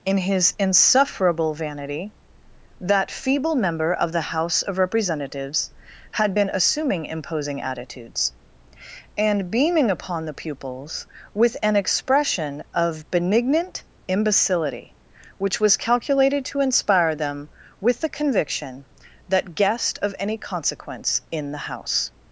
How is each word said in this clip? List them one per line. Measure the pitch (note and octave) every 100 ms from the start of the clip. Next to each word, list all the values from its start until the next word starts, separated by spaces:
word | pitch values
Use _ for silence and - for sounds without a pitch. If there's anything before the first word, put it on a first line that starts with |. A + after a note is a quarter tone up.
In | - G3
his | F3+ G3 - -
insufferable | F#3+ F#3 - C4 C4+ - F3+ E3 D#3+
vanity, | D3+ D#3 D3 C#3+ D3 G#3 - - - - - - -
that | F3+ G3+ -
feeble | - C4 C#4 D4+
member | D4 F#3+ D#3+ D#3+
of | - E3
the | E3 D3
House | E3 E3+ -
of | - F#3
Representatives | F#3 A3+ G3+ D3+ C#3 C#3 C#3 D3 - - - - -
had | - G#3+
been | F#3+ G3
assuming | F#3+ - D4 D#4 F3+ D3+
imposing | D#3+ - D#3+ C#3+ C#3+
attitudes, | C3+ C3 B2+ C3 A#2 - - - - - - - - - - -
and | G#3+ G3+ F3+
beaming | A3 D#4 F4 A#3+
upon | F3 - E3+ D#3+
the | -
pupils | D#3+ C#3 C3+ B2+ D3+ - - - -
with | G#3 A#3 -
an | G#3+ G#3
expression | G3 - - C4+ C#4+ - D3+ C#3+ - F3
of | E3+ D#3 -
benignant | F3 F3 A3 A#3+ D4+ F#4 - - _ -
imbecility | F#3+ G#3+ G3 - F3+ D3+ A#2+ - - _ - - -
which | G3 -
was | G#3+ -
calculated | - A#3+ - C4+ C4+ C#4+ C4+
to | C#4
inspire | C4+ B3+ - F#3+ E3 D3+
them | D3 C#3+ D3 - - _
with | G#3+ A#3+
the | D#4
conviction | - D4 A3 D3+ - C#3 B2+ - - - - -
that | F#3+ - D#3+
guest | G3 A#3 - -
of | G3+ F#3+
any | G3+ A3
consequence | - F3 - D3 - B2 - - -
in | D#3+ C#3+
the | D3 -
house. | B2 - - - - _